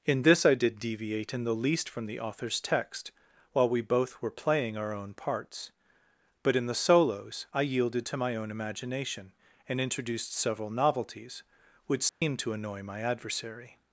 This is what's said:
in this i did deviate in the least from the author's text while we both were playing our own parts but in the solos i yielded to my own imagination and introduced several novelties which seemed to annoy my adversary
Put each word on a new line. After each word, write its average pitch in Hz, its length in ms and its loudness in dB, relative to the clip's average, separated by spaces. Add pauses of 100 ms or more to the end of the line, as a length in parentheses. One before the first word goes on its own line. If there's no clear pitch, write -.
in 135 180 2
this 165 220 8
i 143 100 10
did 117 240 2
deviate 110 540 -4
in 120 100 -4
the 117 100 0
least 135 360 0
from 117 180 -8
the 107 120 -8
author's 113 400 -6
text - 520 -2 (420)
while 127 160 4
we 120 120 2
both 123 400 0
were 113 100 -4
playing 131 460 -2
our 107 160 -4
own 101 200 -10
parts - 580 -8 (720)
but 131 140 4
in 123 100 2
the 120 80 -2
solos 117 800 4
i 139 100 2
yielded 123 420 2
to - 120 -6
my 127 180 -2
own 110 160 -4
imagination 110 840 -6 (340)
and 127 140 0
introduced 120 520 -4
several 107 380 -2
novelties 123 720 -2 (440)
which 139 160 0
seemed 147 360 0
to 113 140 -2
annoy 104 300 -6
my 101 180 -8
adversary 117 800 -6 (140)